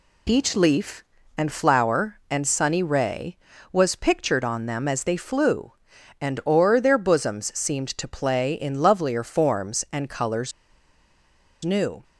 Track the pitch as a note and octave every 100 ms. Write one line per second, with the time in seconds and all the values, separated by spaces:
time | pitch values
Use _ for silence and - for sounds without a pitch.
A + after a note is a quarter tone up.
0 | _ _ - B3 - G#3 F3 C#3+ - -
1 | _ _ _ - D3+ - D#3+ C3 A#2 A#2+
2 | G#3+ - _ C#3+ C#3+ - D3+ E3+ F3 C#3+
3 | A2+ - - - _ - - F#3 F#3 -
4 | - F4 - C3+ B2 A#2 A#2 A#2 C#3+ C3+
5 | - F3 - C4 D4 - - _ _ -
6 | - _ C#3 C3 - D#3 F#3 A#3+ B3+ C4+
7 | F#3+ D#3 B2 G#2 - - - C#3 C3+ -
8 | - - C3+ B2+ C3 D#3+ C#3+ C#3 E3 G#3
9 | D3 A#2 A2+ - D3+ G2+ G2 A2+ - C#3+
10 | C#3 - A#2 A2 B2+ - _ _ _ _
11 | _ _ _ _ _ _ E3 G3+ C#3+ D#2
12 | _